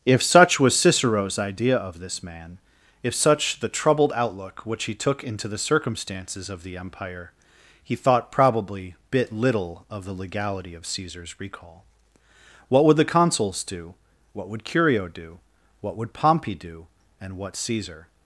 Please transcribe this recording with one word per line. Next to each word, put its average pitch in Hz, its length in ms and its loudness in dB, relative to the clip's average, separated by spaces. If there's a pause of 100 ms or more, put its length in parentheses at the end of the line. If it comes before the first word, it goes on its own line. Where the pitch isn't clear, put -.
If 127 180 6
such - 360 8
was 127 200 4
Cicero's 110 580 2
idea 107 400 -2
of 92 220 -6
this 90 240 -12
man, 85 340 -16 (460)
if 120 100 -2
such - 460 2
the 110 100 -4
troubled 151 460 2
outlook 98 480 -6
which 110 220 -6
he 110 100 -6
took - 280 -2
into 110 240 -8
the 104 120 -8
circumstances 101 920 -4
of 90 140 -12
the 92 120 -12
Empire, 90 580 -14 (500)
he 120 120 -4
thought 123 360 2
probably 101 640 2 (160)
bit 127 200 0
little 107 600 -2
of 101 140 -10
the 98 80 -8
legality 95 600 -8
of 82 140 -16
Caesar's 87 520 -10
recall. 92 460 -16 (840)
What 135 180 6
would 151 120 8
the 156 80 4
Consuls 156 580 2
do, 87 300 -12 (400)
what 95 160 -10
would 113 140 -10
Curio 135 440 0
do, 82 300 -16 (440)
what 98 160 -8
would 110 160 -10
Pompey 156 420 2
do, 82 320 -16 (320)
and 95 180 -12
what 95 180 -10
Caesar? 95 520 -8 (180)